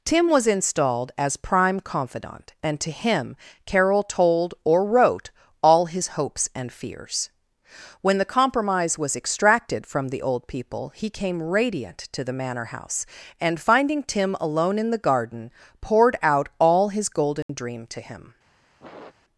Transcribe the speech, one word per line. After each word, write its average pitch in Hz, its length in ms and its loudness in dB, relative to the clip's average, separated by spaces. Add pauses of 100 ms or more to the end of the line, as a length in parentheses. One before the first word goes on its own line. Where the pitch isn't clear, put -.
Tim 339 260 2
was 262 180 4
installed 139 680 0
as 143 200 -2
prime 185 420 0
confidant, - 720 -8 (100)
and 151 160 -2
to 165 120 -6
him 139 440 -2 (300)
Carol 196 380 2
told 170 500 2 (100)
or 170 220 4
wrote 202 440 4 (320)
all 165 240 6
his 170 220 -6
hopes - 480 -4
and 127 160 -8
fears. - 580 -10 (720)
When 196 160 2
the 196 80 0
compromise 202 720 0
was 147 180 -4
extracted - 680 0
from 135 220 -4
the 127 160 -6
old 123 240 -2
people, 123 420 -8
he 214 200 -8
came 180 340 -6
radiant 175 540 -2 (160)
to 139 100 -8
the 127 80 -6
manor 127 340 -6
house, - 400 -10 (340)
and 165 200 -2
finding 277 420 2
Tim 196 380 -2
alone 170 400 0
in 226 100 -2
the 226 80 -2
garden, 117 540 -2 (280)
poured 226 420 4
out 147 280 2 (100)
all 175 300 4
his 202 200 -4
golden 147 440 -2
dream 120 340 -10
to - 140 -14
him. - 320 -18 (1040)